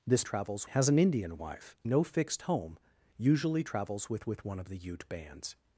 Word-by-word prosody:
This 125 0 +5
travels 100 -1 -4
has 135 +1 +3
an 145 +1 +7
Indian 115 - +4
wife, - - -12
no 140 +6 +5
fixed 155 -1 -1
home, 80 - -3 0.4
usually 155 +6 +3
travels 100 -5 -5
with 110 -1 -5
with 110 -3 -5
one 100 -2 -7
of 95 0 -11
the 95 - -9
Ute 90 -1 -11
bands. 75 -4 -10
110 Hz, 185 wpm, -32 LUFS, 95-150 Hz, 0.4 s, an